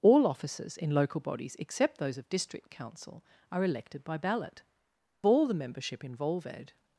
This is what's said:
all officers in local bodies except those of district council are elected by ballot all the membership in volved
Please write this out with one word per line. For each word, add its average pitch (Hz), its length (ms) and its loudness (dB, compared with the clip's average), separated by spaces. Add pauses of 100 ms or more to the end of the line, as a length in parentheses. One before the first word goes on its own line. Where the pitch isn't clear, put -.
all 254 220 10
officers - 520 -6
in 156 120 -4
local 143 320 2
bodies - 380 -8
except - 400 -2
those 139 180 -4
of 135 100 -16
district - 440 -6
council - 520 -16 (280)
are 180 120 -2
elected 147 400 -4
by 160 140 -6
ballot 190 460 -6 (640)
all 277 200 6
the 226 80 0
membership 131 480 -8
in 127 140 -10
volved 151 540 -6 (280)